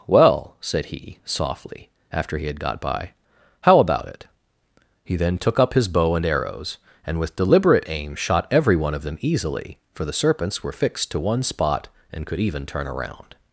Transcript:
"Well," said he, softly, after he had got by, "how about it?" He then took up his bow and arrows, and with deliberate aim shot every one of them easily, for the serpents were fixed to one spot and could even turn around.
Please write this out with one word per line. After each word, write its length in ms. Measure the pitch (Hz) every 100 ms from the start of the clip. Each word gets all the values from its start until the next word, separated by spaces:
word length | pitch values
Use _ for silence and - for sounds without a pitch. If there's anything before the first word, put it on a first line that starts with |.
| -
"Well," 480 | 98 151 73 - _
said 260 | - 82 -
he, 320 | - - -
softly, 640 | - - 71 - - - - _ _
after 260 | 82 - 76
he 100 | 76
had 120 | 73
got 220 | 73 52
by, 300 | 69 55 - _ _ _ _ _
"how 180 | - 180
about 280 | 95 73 -
it?" 200 | - - _ _ _ _ _ _ _
He 120 | -
then 220 | 90 85 90
took 220 | - -
up 140 | 127
his 140 | 135 101
bow 280 | 85 82
and 100 | 85
arrows, 520 | 82 71 50 50 - - _ _
and 140 | - 82
with 160 | 80
deliberate 480 | - 95 175 190 117 -
aim 280 | 78 73
shot 320 | - - 87 -
every 240 | 147 131
one 180 | 85 76
of 100 | 73
them 140 | 73 78
easily, 560 | 139 147 80 58 - - _
for 120 | -
the 80 | 76
serpents 500 | - 156 156 90 -
were 80 | 69
fixed 420 | - 135 - -
to 80 | -
one 240 | 87 120
spot 440 | 127 - 78 71 - _ _
and 120 | 80
could 140 | 76 80
even 260 | 104 73
turn 220 | 69 73 69
around. 480 | 65 58 - - - _